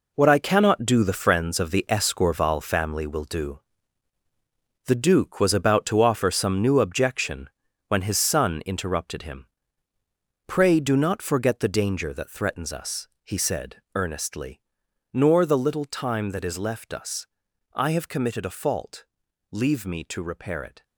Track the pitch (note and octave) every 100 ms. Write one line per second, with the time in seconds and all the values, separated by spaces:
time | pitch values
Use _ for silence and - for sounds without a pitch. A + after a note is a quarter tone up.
0 | _ - C#3+ D3 - G3 G#3 - A#2 B2
1 | G2 F#2 - F2 E2+ E2+ E2 F#2+ - G#2+
2 | - - F2+ E2 D#2 D#2 - E2+ D#2 D#2
3 | D#2 D2+ D2+ E2+ C#2+ C#2+ _ _ _ _
4 | _ _ _ _ _ _ _ _ - B2
5 | D3 F3 - - G2 G2 G#2+ G#2+ - G#2+
6 | A#2 G#2+ F#2+ - G2+ F#2+ A#2 C#3 G2 F2
7 | B2+ - - C#2 C2+ _ _ _ _ G2+
8 | G2 G2 - D#3 A2+ D#2 - F#2+ F#2 F2
9 | - D2 - C#2 - _ _ _ _ _
10 | _ _ _ _ - - F#3 E3 C#3 C3+
11 | D#3 G3+ - C#3+ B2 A#2 A2 G2 G2+ F#2
12 | D#2+ C2+ D2+ - G2+ - D#2 C2 - -
13 | - _ - F#2+ - E2 C2 - _ G2
14 | F2 D2 - D#2 C2+ C#2+ _ _ _ _
15 | _ B2+ D3 E3+ E3+ C#3 C3+ D3+ C#3+ -
16 | B2+ A2 G#2 F#2 F2+ E2+ G#2+ A2+ - -
17 | - - - _ _ _ _ - C#3 D#3+
18 | - D3+ A#2+ A2+ F#2 - D3+ G#2 - -
19 | _ _ _ _ _ G#2 C3 C#3+ G2 E2+
20 | D2+ - E2+ E2+ - D#2+ B1 _ _